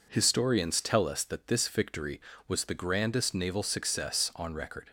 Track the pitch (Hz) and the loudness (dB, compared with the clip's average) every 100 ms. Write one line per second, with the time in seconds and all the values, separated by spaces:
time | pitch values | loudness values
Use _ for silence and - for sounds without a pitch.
0 | - 117 - - 127 113 85 - - 98 | 0 4 4 4 4 2 2 -2 2 2
1 | 80 69 - 82 - 117 - - - - | 2 -2 -4 -6 -2 0 2 0 -2 -4
2 | 73 71 - - - 92 - 82 90 95 | -6 -8 -12 -20 -4 -2 -2 -4 0 2
3 | 113 123 - 92 90 95 - - - - | 2 0 0 0 0 -2 -2 -2 -2 -2
4 | 76 - - - 85 78 - - - | -2 -2 -2 -2 -6 -6 -8 -10 -12